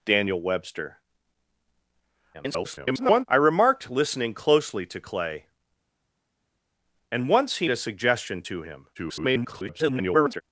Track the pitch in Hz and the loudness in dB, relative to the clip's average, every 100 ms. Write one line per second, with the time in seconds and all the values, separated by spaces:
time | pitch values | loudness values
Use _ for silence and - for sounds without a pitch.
0 | - 104 101 92 87 92 - - 76 - | 2 2 2 -2 -2 -4 -4 -12 -12 -14
1 | _ _ _ _ _ _ _ _ _ _ | _ _ _ _ _ _ _ _ _ _
2 | _ _ _ 78 147 101 - - - 131 | _ _ _ -10 -6 -6 -6 -6 -4 0
3 | 254 226 262 135 151 165 240 262 117 127 | 4 2 4 4 6 6 4 2 -4 -2
4 | 147 131 117 110 - 151 143 104 87 113 | 0 -2 -4 -2 4 4 4 -6 -6 -10
5 | - 98 85 78 _ _ _ _ _ _ | -8 -6 -6 -8 _ _ _ _ _ _
6 | _ _ _ _ _ _ _ _ _ _ | _ _ _ _ _ _ _ _ _ _
7 | _ 120 127 220 277 - 165 120 - 98 | _ -4 2 2 2 -2 -2 -2 -6 -2
8 | 120 120 - 92 - 90 80 71 69 - | 0 0 -2 -10 -8 -10 -10 -16 _ -10
9 | 82 - 131 131 117 - 135 - 156 127 | -10 -4 0 0 -2 -10 -12 -4 -2 -2
10 | 92 90 147 - _ | 0 2 0 -4 _